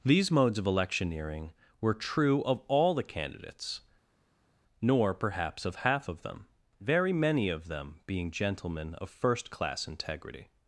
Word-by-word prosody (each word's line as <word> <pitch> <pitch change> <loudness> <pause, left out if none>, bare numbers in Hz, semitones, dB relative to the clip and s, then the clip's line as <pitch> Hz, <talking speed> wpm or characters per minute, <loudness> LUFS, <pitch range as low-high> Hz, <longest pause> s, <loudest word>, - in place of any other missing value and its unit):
These 170 +7 +6
modes 125 -7 +5
of 100 - -2
electioneering 80 -5 -1 0.3
were 110 -1 +3
true 140 +5 +2
of 130 -4 +1
all 155 +6 +5
the - - -1
candidates, - - -7 1.0
nor 115 -5 +4
perhaps 95 -5 -3
of 90 0 -4
half 135 0 +1
of 85 - -8
them, - - -11 0.3
very 175 - +3
many 155 - +3
of 80 0 -5
them 75 0 -9
being 90 -3 -3
gentlemen 85 -4 -4
of 95 +3 -10
first 120 -1 0
class - - -3
integrity." - - -8
100 Hz, 145 wpm, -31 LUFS, 85-140 Hz, 1.0 s, These